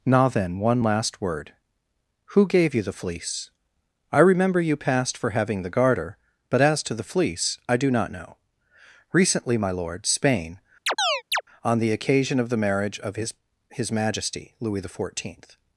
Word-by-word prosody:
Now, 130 +1 +6
then, 95 -7 -2
one 120 +4 +2
last 110 0 0
word: - - -5 0.8
who 200 -1 +5
gave 170 -5 +3
you 115 - +1
the 95 -1 -7
Fleece? 85 -3 -6 0.6
I 145 - +5
remember 185 +1 +6
you 150 -3 0
passed 130 -3 0
for 125 - -3
having 110 -4 -2
the 95 - -7
Garter; 125 +5 +1 0.3
but 125 - +2
as 150 0 +5
to 120 - -4
the 115 0 -7
Fleece, 90 - -1
I 125 - +4
do 135 +2 +1
not 115 -6 0
know," - - -15 0.7
"Recently, 155 -9 +3
my 95 -3 -1
lord, 90 +3 -7
Spain, 100 - +1 1.0
on 115 0 +2
the 115 -1 +1
occasion 135 +4 +1
of 120 -1 -1
the 120 -3 0
marriage 100 0 -1
of 100 -4 -8
his 110 0 -4 0.4
his - - -5
majesty 110 -3 -3
Louis 105 -4 -4
the 95 - -12
Fourteenth. - - -9
115 Hz, 165 wpm, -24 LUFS, 100-135 Hz, 1.0 s, Now